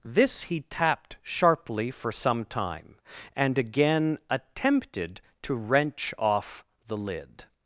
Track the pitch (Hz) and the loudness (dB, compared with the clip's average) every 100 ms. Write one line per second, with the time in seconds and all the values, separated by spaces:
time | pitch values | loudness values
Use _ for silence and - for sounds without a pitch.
0 | 117 131 247 - - 165 - - 165 143 | 0 2 2 0 -6 -6 -6 0 0 0
1 | _ - - - 175 160 - 110 117 - | _ -20 -10 4 6 6 0 -4 -4 -4
2 | 117 - 135 117 107 117 92 78 - - | -6 -2 0 0 -2 -4 -4 -6 -12 -20
3 | - - - - 135 131 117 117 147 160 | -20 -20 -12 0 2 2 0 2 4 4
4 | 156 156 _ 127 _ - 269 277 - 101 | 0 -2 _ -4 _ -2 2 2 0 -8
5 | 85 95 _ _ - 127 107 139 147 - | -8 -10 _ _ -6 -6 2 2 2 -4
6 | - - 107 104 - - _ _ - 107 | -10 0 2 2 -2 -18 _ _ -8 -6
7 | 101 82 67 57 - _ | -4 -6 -10 -20 -20 _